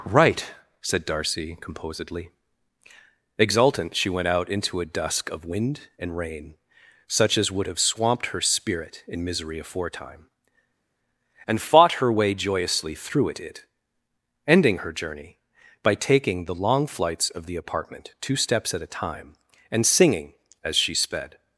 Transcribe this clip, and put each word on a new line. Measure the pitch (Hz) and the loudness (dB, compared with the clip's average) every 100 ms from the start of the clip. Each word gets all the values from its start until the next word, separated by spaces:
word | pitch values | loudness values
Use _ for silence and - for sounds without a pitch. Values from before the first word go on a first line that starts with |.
"Right!" | 90 117 156 - - - _ _ | 4 6 6 2 -8 -16 _ _
said | - 92 | -4 -2
Darcy, | 80 78 78 - 80 82 | -2 -4 -4 -6 -8 -10
composedly. | - 80 80 80 85 85 85 _ _ _ _ _ _ - _ _ _ - | -14 -10 -10 -10 -8 -8 -10 _ _ _ _ _ _ -20 _ _ _ 0
Exultant | 110 104 131 - 85 | 2 6 4 2 -4
she | - 98 | -2 -2
went | 90 87 | 0 2
out | 87 90 | 0 0
into | 101 - 90 | -2 -2 -4
a | |
dusk | 82 92 80 - - | -4 -4 -4 -4 -6
of | 80 | -10
wind | 85 92 120 147 - - | -6 -4 -4 -6 -12 -12
and | 87 85 | -8 -6
rain, | 82 78 76 - _ _ - _ _ | -8 -10 -14 -20 _ _ -20 _ _
such | - 107 - | 2 4 4
as | 101 | 0
would | 98 92 | -2 -4
have | 87 | 0
swamped | - - 113 120 - | -2 2 0 0 -2
her | 92 | -2
spirit | - - - 85 80 - - | 0 0 -2 -6 -6 -16 -10
in | 85 | -6
misery | 87 82 78 80 | -4 -6 -6 -10
aforetime, | 80 92 85 - 67 69 82 _ _ _ _ _ _ _ _ _ _ _ - | -8 -8 -8 -8 -16 -18 -20 _ _ _ _ _ _ _ _ _ _ _ -2
and | 110 | -2
fought | - 156 170 | 6 8 8
her | - 123 | 6 2
way | 107 104 | 4 2
joyously | 98 95 95 90 - 80 | 2 0 0 0 -2 -4
through | 78 - 151 95 | -10 -2 0 0
it | 71 | -2
it, | 78 - _ _ _ _ _ _ _ _ - | -12 -16 _ _ _ _ _ _ _ _ 4
ending | 175 143 90 | 6 6 2
her | - | -6
journey | 80 82 73 76 _ _ _ - _ | -8 -8 -10 -16 _ _ _ -20 _
by | 110 | 2
taking | 104 - 139 113 90 | 2 4 2 2 -4
the | 87 | -4
long | 87 101 135 | -2 2 2
flights | 147 - 85 82 - | 2 -2 -4 -2 -4
of | 87 82 | -6 -8
the | |
apartment | 85 - 82 - 64 - _ | -8 -4 -6 -6 -16 -20 _
two | - | -4
steps | 135 - 113 - | -2 0 0 -2
at | 85 | -8
a | 80 | -8
time | - 90 71 73 _ _ _ _ | -8 -8 -8 -16 _ _ _ _
and | 113 | 0
singing | 117 - 180 92 71 _ _ _ | 2 6 4 4 -6 _ _ _
as | 82 | -2
she | 78 - | -2 -2
sped. | 80 - 85 65 - _ | -2 -4 -6 -10 -18 _